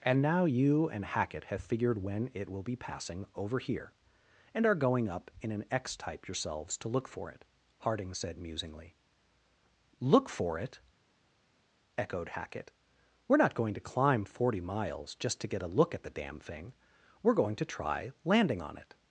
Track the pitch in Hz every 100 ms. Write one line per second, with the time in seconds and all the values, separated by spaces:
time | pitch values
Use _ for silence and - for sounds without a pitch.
0 | 127 135 147 175 175 123 139 151 160 107
1 | 98 110 95 78 - 98 - 113 120 107
2 | 95 101 123 95 98 98 98 127 - 139
3 | - 90 101 - 101 123 - 101 - _
4 | _ _ _ _ _ - 226 180 131 127
5 | 110 87 - - 113 104 - 127 - -
6 | - 78 - 92 85 76 76 - 113 127
7 | - - 90 65 - _ _ _ 113 110
8 | 92 92 87 80 85 80 85 78 82 _
9 | _ _ _ _ _ _ _ _ _ _
10 | 127 240 - - 87 82 117 - _ _
11 | _ _ _ _ _ _ _ _ _ -
12 | 104 92 82 - - - - _ _ _
13 | _ _ - 294 208 - 110 98 - 123
14 | 139 123 95 - 123 104 90 104 95 73
15 | 73 - - - 110 101 87 101 170 -
16 | - 80 71 73 - 78 95 - _ _
17 | _ _ 214 208 104 107 160 - 76 73
18 | 104 - 156 214 185 95 73 76 - -
19 | _